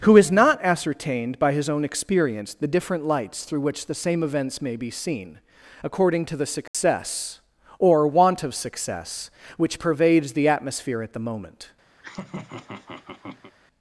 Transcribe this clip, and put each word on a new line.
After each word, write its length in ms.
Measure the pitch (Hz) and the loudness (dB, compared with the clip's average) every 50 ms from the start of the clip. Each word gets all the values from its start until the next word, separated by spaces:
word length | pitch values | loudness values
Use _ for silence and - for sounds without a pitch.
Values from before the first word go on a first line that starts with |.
Who 140 | - 208 220 | 8 10 10
has 160 | 208 190 151 | 10 8 8
not 280 | 185 202 233 302 294 - 185 | 4 6 6 4 4 2 0
ascertained 720 | 185 170 - - 160 139 - - 156 127 120 117 120 127 | 0 0 0 -2 -6 -6 -4 -4 -4 -4 -4 -4 -6 -2
by 140 | _ 151 143 | _ 0 2
his 180 | 143 147 143 151 | 2 0 -2 -2
own 160 | 151 147 147 | -2 -2 -2
experience 680 | 139 - - - - 196 180 160 131 110 104 101 - - | -4 -4 -8 -4 0 0 2 2 0 -2 -6 -10 -12 -6
the 120 | _ 147 | _ -4
different 380 | 143 147 180 - - 185 165 147 | 0 0 -2 -2 -2 -6 -4 -2
lights 380 | 156 151 139 110 92 - - - | -2 -2 -2 -2 -6 -10 -14 -8
through 180 | - 160 147 | -6 -4 -2
which 240 | 139 151 - - - | -2 -2 -4 -4 -8
the 80 | - 151 | -8 -8
same 300 | - - 175 170 170 165 | -4 -2 -2 0 0 -2
events 360 | 147 139 147 135 131 - - | -2 -2 -2 -4 -4 -6 -6
may 160 | 143 127 117 | -6 -6 -6
be 140 | 117 127 117 | -6 -8 -8
seen, 500 | - - - 180 151 110 92 87 78 - _ _ _ _ - - - - - | -8 -8 -6 -6 -6 -6 -8 -12 -18 -20 _ _ _ _ -20 -20 -18 -10 -10
according 400 | 151 - - 190 180 165 170 165 | -8 0 2 2 4 4 2 -2
to 120 | - 165 | -4 -4
the 80 | 139 147 | -4 -4
success, 960 | - - 156 - - - - - 170 131 92 - - - - - - - - _ _ _ _ _ - - _ | -4 -4 -8 -10 -8 -8 0 2 2 2 0 -4 -8 -8 -8 -8 -10 -14 -18 _ _ _ _ _ -20 -4 _
or 280 | 190 185 165 151 151 | 4 6 6 6 4
want 360 | 151 139 175 180 185 185 - 160 | 4 6 6 6 6 4 0 -6
of 100 | 135 117 | -8 -6
success, 760 | - - 123 - - - - 101 85 80 - - - - - _ _ - - - | -8 -8 -8 -8 -8 -8 -6 -8 -8 -8 -12 -12 -12 -14 -16 _ _ -20 -18 -2
which 220 | - 165 160 - - | -2 -2 -2 -2 -2
pervades 540 | - 170 156 139 165 170 165 165 147 139 120 | -2 -2 2 4 4 6 6 4 4 2 -2
the 160 | 151 143 151 | 2 2 2
atmosphere 520 | 147 139 127 135 123 - - 139 123 113 | 2 2 -2 -8 -8 -8 -6 -4 -4 -4
at 120 | 113 107 - | -6 -8 -8
the 60 | 117 | -8
moment? 520 | 113 117 113 110 92 80 - _ - - _ _ _ _ _ _ _ - - - - - - - - - - - - - - - _ - - - _ - - _ _ - - _ - 95 _ _ _ _ _ _ | -6 -6 -6 -6 -10 -14 -16 _ -20 -20 _ _ _ _ _ _ _ -18 -16 -16 -14 -12 -12 -14 -12 -12 -16 -18 -14 -14 -16 -16 _ -18 -18 -18 _ -18 -18 _ _ -18 -18 _ -20 -20 _ _ _ _ _ _